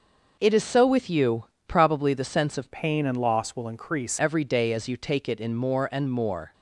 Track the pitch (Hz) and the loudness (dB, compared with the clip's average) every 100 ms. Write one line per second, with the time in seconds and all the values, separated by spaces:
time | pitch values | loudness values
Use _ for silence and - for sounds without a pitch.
0 | _ _ _ _ 208 214 - 247 262 262 | _ _ _ _ 2 2 4 4 6 4
1 | - 160 127 113 - _ - 180 156 151 | 2 2 2 0 -6 _ -2 4 4 4
2 | 143 131 127 170 147 - 127 - 160 151 | 0 0 0 0 0 -4 -10 -8 -2 0
3 | 143 123 123 110 - - 117 113 - 156 | 0 0 2 0 -2 -10 -10 -12 -6 -6
4 | 120 - 151 160 139 123 117 113 117 123 | -4 -2 -2 -2 0 0 0 -2 -4 -8
5 | - 143 - 110 113 117 131 131 135 139 | -4 -4 -2 -4 -4 -4 -2 -2 -2 -4
6 | 143 123 110 87 80 _ | -4 -2 -2 -4 -8 _